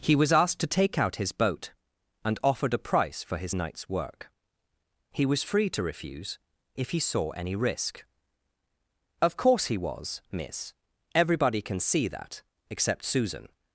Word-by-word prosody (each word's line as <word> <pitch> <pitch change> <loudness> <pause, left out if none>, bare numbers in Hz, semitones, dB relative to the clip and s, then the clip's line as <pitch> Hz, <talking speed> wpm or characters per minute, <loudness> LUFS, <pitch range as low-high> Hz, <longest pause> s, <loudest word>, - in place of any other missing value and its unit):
He 155 - +5
was 150 +2 +5
asked 175 +3 +5
to 165 - 0
take 190 +4 +2
out 145 - +1
his 100 -3 -1
boat, - - -1 0.5
and 110 0 0
offered 135 -3 +2
a - - +2
price - - 0
for 95 - -5
his 90 +2 -4
night's 90 -4 -5
work. - - -6 0.8
He 140 - +1
was 140 +1 +2
free 205 0 +2
to - - -1
refuse, 80 -3 -7 0.4
if 130 -1 -4
he 170 - 0
saw 80 - 0
any 90 +2 -5
risk."" 125 +3 -2 1.2
Of 170 0 +4
course 255 -1 +5
he 115 - -1
was, 90 - -6
Miss. - - -7 0.4
Everybody 160 -10 +4
can 95 -3 -5
see - - +3
that, - - -10 0.3
except - - 0
Susan. 115 -10 -1
135 Hz, 160 wpm, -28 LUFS, -, 1.2 s, He